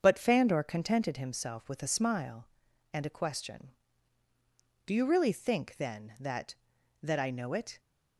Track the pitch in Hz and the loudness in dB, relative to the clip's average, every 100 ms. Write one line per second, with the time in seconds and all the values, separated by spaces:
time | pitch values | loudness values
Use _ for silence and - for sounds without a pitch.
0 | 190 185 - 247 247 160 143 170 165 226 | 6 6 4 6 6 4 0 -4 0 0
1 | 214 131 131 120 127 113 - 135 139 - | 0 -4 -6 -6 -8 -8 -8 -6 -4 0
2 | 233 214 127 113 - _ _ _ _ 156 | 0 0 -4 -10 -18 _ _ _ _ -6
3 | 147 - 165 131 - 117 135 _ _ _ | -6 -4 -4 -4 -10 -14 -18 _ _ _
4 | _ _ _ _ _ _ _ _ - 214 | _ _ _ _ _ _ _ _ -2 0
5 | 262 359 277 - - 220 - - 135 107 | 4 4 4 2 0 -2 -2 -6 -6 -6
6 | 110 110 139 120 - - _ _ _ _ | -14 -8 -6 -6 -8 -16 _ _ _ _
7 | 147 151 135 123 123 185 - - _ _ | -2 0 0 -4 -4 -4 -6 -16 _ _
8 | _ | _